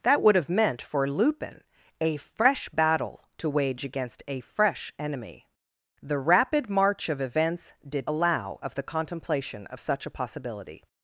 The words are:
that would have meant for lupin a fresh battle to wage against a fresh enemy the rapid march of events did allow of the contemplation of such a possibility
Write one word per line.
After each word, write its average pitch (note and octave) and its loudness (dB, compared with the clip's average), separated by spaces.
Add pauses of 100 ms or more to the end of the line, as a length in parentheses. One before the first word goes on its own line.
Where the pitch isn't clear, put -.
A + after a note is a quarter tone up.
that C4+ 4
would G#3 8
have D#3+ 2
meant F3+ 2
for C#3 0
lupin G#3 0 (360)
a D#3+ 0
fresh - 0
battle D#3 2 (160)
to D#3+ -2
wage C#3 -2
against C3 -6
a C3+ -6
fresh - 0
enemy B2+ -6 (540)
the C#3+ -2
rapid G3+ 4
march G3 2
of C#3 -2
events D#3+ -2 (120)
did C#3 -4
allow D3 0
of - -6
the C#3 -4
contemplation D#3 -4
of C3 -10
such - -2
a - -6
possibility A2 -8 (200)